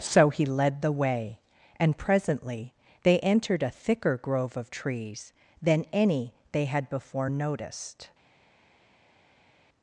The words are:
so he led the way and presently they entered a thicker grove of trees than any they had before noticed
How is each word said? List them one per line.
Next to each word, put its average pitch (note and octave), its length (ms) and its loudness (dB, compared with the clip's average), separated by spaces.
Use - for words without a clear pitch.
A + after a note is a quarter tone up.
so D#3 280 6
he C#3 180 0
led C#3 340 0
the D3+ 100 0
way B2+ 460 -2
and D#3+ 200 2
presently B2+ 760 -2
they F3+ 180 6
entered G3 420 2
a B2+ 80 -2
thicker F3 480 -2
grove C3 360 -4
of A#2+ 140 -8
trees A2+ 640 -8
than D#3+ 280 2
any E3+ 440 0
they D3 140 0
had C3+ 240 -4
before C3+ 400 -4
noticed C#3 800 -8